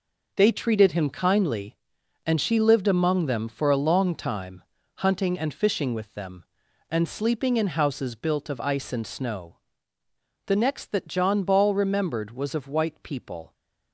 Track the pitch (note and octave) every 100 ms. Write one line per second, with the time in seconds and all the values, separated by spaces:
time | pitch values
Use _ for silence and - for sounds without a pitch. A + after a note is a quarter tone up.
0 | _ _ _ - G#3+ A#3 - G#3 G3 D#3
1 | D3 - F#3 G#3 F3 A2 G2+ _ _ _
2 | _ _ - E3 - A3+ A3 A3 F#3+ F3+
3 | F3+ F#3 D3+ A#2 A2+ - D3 C#3 D3+ F3+
4 | F#3 E3 C#3 G#2 F#2 F#2 _ _ _ -
5 | F#3+ F#3+ F#3 F3+ D3+ - G#3 - C3+ A2+
6 | G#2+ - F#2 F#2 - _ _ _ _ E3
7 | E3+ - A3 A#3 C4 A#3+ G3+ C#3+ D3 -
8 | C3 A#2 D#3+ D3+ - C3 C#3 C#3+ - A#2+
9 | A2 - B2+ G2+ E2+ _ _ _ _ _
10 | _ _ _ _ - G3+ A#3+ - - G3
11 | - F#3 F#3 G#3 F#3 G3 G#3 G3 G3 G3
12 | F#3 A#2+ G#2+ A#2+ C#3 D#3 C#3 D3+ E3 _
13 | - C#3 - F2 E2 _ _ _ _